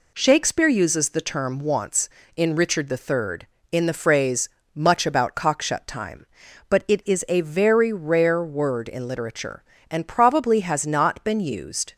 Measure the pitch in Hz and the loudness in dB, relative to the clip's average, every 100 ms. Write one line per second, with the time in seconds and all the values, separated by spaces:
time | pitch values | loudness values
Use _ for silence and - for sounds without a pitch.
0 | _ - - 302 - - 320 226 170 156 | _ 0 4 4 4 0 2 4 2 0
1 | 143 160 - 151 131 131 147 135 101 - | -2 -4 -6 -6 -6 -4 -2 -2 -2 -6
2 | - - _ - 165 156 175 - 139 127 | -6 -12 _ -2 0 2 0 -2 -4 -8
3 | - 135 104 85 - _ _ 170 170 160 | -2 -4 -2 -8 -12 _ _ -2 -2 0
4 | 170 147 131 123 - _ _ 147 165 175 | 2 4 2 -2 -6 _ _ 0 2 2
5 | 160 143 123 - 156 151 - - - 120 | 0 0 -2 0 -2 -2 -6 -6 -8 -10
6 | 98 - - _ - - _ 196 - 208 | -10 -12 -20 _ -20 -20 _ 0 2 0
7 | - 185 - 180 156 165 214 226 226 208 | 2 -2 0 -2 0 2 4 4 2 -2
8 | 151 165 165 170 165 143 143 120 113 127 | 0 2 4 2 -2 -2 -2 -2 -6 -8
9 | 123 127 117 - - 53 _ _ _ 165 | -6 -6 -8 -8 -12 -12 _ _ _ -6
10 | 165 - 240 302 240 220 180 147 147 151 | -4 4 4 4 2 0 0 -4 0 2
11 | 160 - 214 220 165 101 65 - - | 2 0 -4 -2 -4 -6 -8 -8 -8